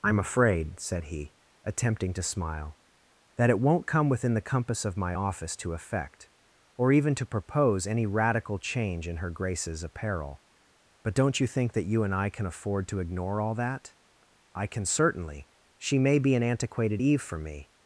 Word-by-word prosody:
"I'm 105 - +5
afraid," 95 -6 +2
said 85 -3 -4
he, 75 -1 -10 0.3
attempting 110 -6 -1
to 95 - -5
smile, 80 -4 -4 0.6
"that 120 0 +6
it - - +3
won't 150 +6 +4
come 150 -2 +3
within 125 -2 +2
the 110 - -1
compass 120 -4 -1
of 105 -3 -4
my 90 -3 -2
office 90 -3 -3
to 85 - -6
effect 85 - -7 0.5
or 125 +2 +5
even 150 0 +5
to 130 0 -3
propose 110 - +1
any 110 +2 0
radical 110 0 +1
change 95 -6 -3
in 85 -1 -6
her 85 +1 -5
Grace's 85 -2 -4
apparel. 85 -6 -6 0.6
But 110 - -2
don't 135 0 +3
you 130 - +3
think 120 -2 -1
that 110 - 0
you 110 +4 +1
and 95 -2 -1
I 100 +1 0
can 100 +1 -6
afford 95 +1 -4
to 100 0 -4
ignore 90 +3 -3
all 110 +1 -1
that?" 120 +3 -4 0.6
"I 100 +2 -3
can 105 0 -6
certainly. 90 - +1 0.3
She 140 - +1
may 140 +2 +6
be 135 -1 +4
an 120 -2 +3
antiquated 115 -2 -1
Eve 140 +1 +4
for 85 - -8
me." 75 -2 -12
105 Hz, 185 wpm, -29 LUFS, 90-120 Hz, 0.6 s, that